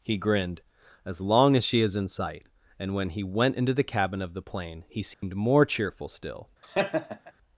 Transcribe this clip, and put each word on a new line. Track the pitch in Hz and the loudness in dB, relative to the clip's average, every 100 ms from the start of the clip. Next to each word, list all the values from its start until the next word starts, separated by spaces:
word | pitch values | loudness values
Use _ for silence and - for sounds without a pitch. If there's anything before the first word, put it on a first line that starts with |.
He | - 104 | -2 -2
grinned | 104 104 92 87 _ _ _ - | 2 2 0 -6 _ _ _ -16
as | 101 85 | -12 -8
long | 95 113 139 | 4 6 8
as | 131 | 6
she | - 120 | 4 2
is | 110 | 2
in | 101 95 | 0 -2
sight, | - 87 78 - _ _ - | -4 -6 -8 -20 _ _ -10
and | 98 | -4
when | 98 95 | -2 -4
he | 85 | -4
went | 95 101 127 | -4 0 0
into | - 127 | 2 0
the | 131 | 0
cabin | - 110 95 98 | 0 0 0 -2
of | 92 | -6
the | 92 | -8
plane | - 98 85 82 - | -8 -8 -8 -12 -10
he | 110 | -8
seemed | 101 - 95 | -8 -8 -8
more | 95 110 143 | -2 2 4
cheerful | 139 - 98 - 73 | 4 2 -4 -6 -12
still. | - 78 57 - _ - 190 202 160 - 220 - _ _ | -10 -12 -12 -16 _ -6 -2 -2 -4 -6 -16 -18 _ _